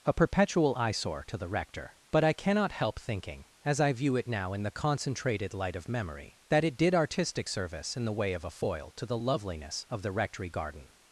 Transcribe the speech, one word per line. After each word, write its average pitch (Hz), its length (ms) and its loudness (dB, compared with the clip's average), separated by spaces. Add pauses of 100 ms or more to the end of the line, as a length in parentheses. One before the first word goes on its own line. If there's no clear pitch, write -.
A 143 100 4
perpetual 165 640 4
eyesore 101 500 -2
to 110 100 -6
the 95 100 -6
rector; 87 500 -6 (120)
but 156 140 6
I 156 100 6
cannot 202 380 2
help - 280 -2
thinking, 73 460 -6 (180)
as 143 160 2
I 143 140 6
view 131 220 2
it 123 120 0
now 98 240 -2
in 101 120 -2
the 104 80 0
concentrated 127 840 0
light 95 220 -2
of 87 120 -6
memory, 85 520 -6 (100)
that 151 140 6
it 156 160 -2
did 175 160 4
artistic 160 560 0
service 85 480 -6
in 120 100 -2
the 107 60 0
way 101 220 0
of 85 100 -4
a 85 80 -6
foil 80 440 -4
to 120 120 -6
the 117 100 -2
loveliness 101 720 -4
of 101 140 -6
the 101 80 -2
rectory 95 380 -2
garden. 76 400 -6 (220)